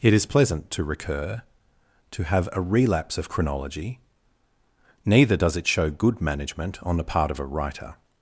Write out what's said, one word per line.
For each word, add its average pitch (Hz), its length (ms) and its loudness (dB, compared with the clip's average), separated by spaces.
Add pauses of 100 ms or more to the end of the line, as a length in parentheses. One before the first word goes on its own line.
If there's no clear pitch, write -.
It 110 140 8
is 104 100 2
pleasant 104 480 0
to - 120 -6
recur, 76 580 -6 (720)
to 95 120 -6
have 87 280 0
a 95 100 -4
relapse 95 560 0
of - 120 -8
chronology, 73 720 -4 (1040)
neither 107 320 6
does 85 220 2
it 85 80 -6
show 78 240 0
good 107 320 0
management 78 640 -4
on 87 140 0
the 80 60 -2
part 78 280 0
of 69 80 -6
a 71 60 -4
writer. 69 500 -8 (260)